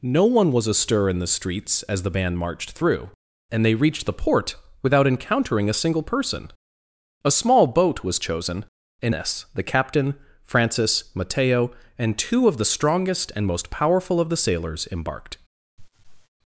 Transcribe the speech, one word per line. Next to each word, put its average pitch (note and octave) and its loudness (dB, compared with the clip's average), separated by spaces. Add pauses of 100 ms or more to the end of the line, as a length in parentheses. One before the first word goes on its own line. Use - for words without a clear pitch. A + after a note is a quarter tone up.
No C3+ 4
one A3 4
was A#2+ 2
astir G#2 2
in F2+ 0
the F2 -2
streets - -4
as G2 -4
the F#2+ -2
band F2+ -2
marched E2+ -6
through, G#2 -2 (400)
and A2+ 2
they A2+ 4
reached D3+ 0
the - -2
port - 0 (260)
without C#3 4
encountering B2+ 0
a G#2+ 0
single D#3+ 0
person. A3+ -6 (760)
A - 2
small A3+ 4
boat D#3+ 0
was F#2 -2
chosen, F2 -4 (380)
and A#2 0
this - -4
the F#2 -4
captain, C#3 -2 (260)
Francis, - 0
Matteo, B2 0 (280)
and A2+ -2
two B3 2
of D#3+ 2
the G#2+ -2
strongest F3+ -2
and G#2 0
most F2 -2
powerful F3 0
of D#3+ 0
the E3 -2
sailors E2 -2
embarked. - -8 (1120)